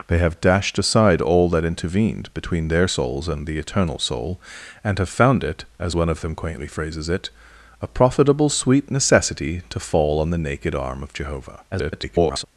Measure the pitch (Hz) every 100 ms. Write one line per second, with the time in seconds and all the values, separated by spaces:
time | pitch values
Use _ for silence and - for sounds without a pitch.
0 | - 85 85 82 92 95 - - - 117
1 | 107 85 - 87 87 82 82 85 85 92
2 | 110 50 107 - - 85 80 80 90 -
3 | 64 64 82 73 76 78 73 - 87 64
4 | - 62 67 90 - - - - 107 98
5 | 90 - 123 120 71 - - - 87 85
6 | 82 78 82 80 85 69 71 - 80 78
7 | 80 92 - - - - - _ 107 -
8 | 127 127 139 143 151 - 127 139 - 135
9 | - 120 - 80 71 85 - - - 85
10 | 76 76 78 85 76 69 82 69 65 67
11 | 71 - 73 69 - - _ 95 78 -
12 | - - 80 67 -